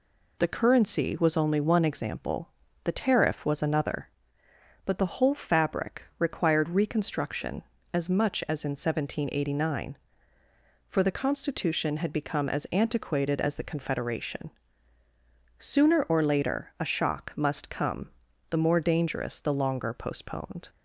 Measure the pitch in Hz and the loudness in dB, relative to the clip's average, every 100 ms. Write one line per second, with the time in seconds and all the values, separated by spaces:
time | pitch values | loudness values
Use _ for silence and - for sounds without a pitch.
0 | _ _ _ _ 170 - 233 254 214 - | _ _ _ _ -4 2 4 4 4 2
1 | 82 170 165 160 156 151 151 170 160 - | 0 2 2 4 2 2 4 4 4 0
2 | 110 - - 78 170 _ _ _ - - | -6 -4 -4 -6 -6 _ _ _ -6 -2
3 | - 254 139 - - 151 147 151 - - | 2 4 4 2 -2 0 2 0 0 -6
4 | - _ _ _ _ _ _ _ - 190 | -10 _ _ _ _ _ _ _ -4 0
5 | 190 - 262 285 - 160 156 - - - | 0 4 2 2 0 2 2 -2 -6 -10
6 | - _ 165 - 165 156 156 180 214 220 | -20 _ -2 2 2 4 2 0 2 0
7 | 196 - 160 - 57 - - _ _ 175 | -2 -4 -4 -4 -6 -8 -12 _ _ -4
8 | 170 185 220 - - 156 147 143 170 156 | 0 0 0 -2 -4 -2 -2 -2 0 -2
9 | 143 - 147 143 143 143 160 131 67 139 | -4 -4 -2 -2 -2 0 -2 -2 -6 -12
10 | _ _ _ _ _ _ _ _ _ - | _ _ _ _ _ _ _ _ _ 2
11 | 185 - 269 285 - - 170 160 151 151 | 2 2 -2 0 -2 -2 -2 0 -2 -2
12 | 156 151 - 151 143 143 - 190 226 226 | -2 -4 -2 -2 0 -2 0 0 2 0
13 | - 160 139 143 143 - - 147 - 131 | -2 -2 0 0 0 -2 -6 -6 -4 -4
14 | 120 117 - - 151 _ _ _ _ _ | -2 -6 -8 -10 -12 _ _ _ _ _
15 | _ _ _ _ _ _ - 285 302 330 | _ _ _ _ _ _ 2 6 6 4
16 | - 160 151 147 - 58 - _ 156 - | 2 2 4 2 0 -4 -8 _ -4 0
17 | 160 - - - 147 147 - - 143 - | -2 -2 -8 -2 -2 -2 -8 -4 -4 -4
18 | - _ _ _ _ 160 160 170 165 165 | -10 _ _ _ _ 0 2 2 2 2
19 | 165 - - - 151 139 135 131 117 - | 0 -2 -8 -4 -2 0 -2 -2 -6 -6
20 | - - - - - 175 - _ | -8 -10 -8 -10 -8 -12 -14 _